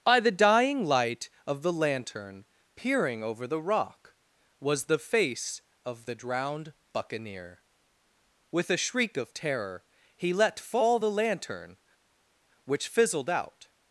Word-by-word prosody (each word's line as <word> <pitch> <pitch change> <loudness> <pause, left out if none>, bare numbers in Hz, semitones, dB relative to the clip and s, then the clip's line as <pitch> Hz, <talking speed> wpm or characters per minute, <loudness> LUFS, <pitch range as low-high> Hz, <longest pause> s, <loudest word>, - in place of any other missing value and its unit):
By 245 +1 +8
the 235 0 +4
dying 230 +6 +6
light 125 - +1 0.2
of 140 -1 -4
the 180 +2 +1
lantern, 110 -11 -3 0.3
peering 245 - 0
over 115 +3 -6
the 160 +4 -3
rock, 215 - -2 0.4
was 145 -1 -1
the 155 0 +3
face 145 - 0 0.2
of 120 -1 -10
the 120 -1 -7
drowned 135 +7 -5 0.2
buccaneer. 95 -5 -8 0.9
With 175 +3 -1
a 180 - +3
shriek 245 0 +1
of - - -5
terror 105 - -4 0.3
he 175 0 -1
let 215 +3 +3
fall 235 0 +2
the 215 -1 +1
lantern, 210 -4 -3 0.9
which 140 +2 -1
fizzled 230 -1 +2
out. - - -4
155 Hz, 135 wpm, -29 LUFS, -, 0.9 s, By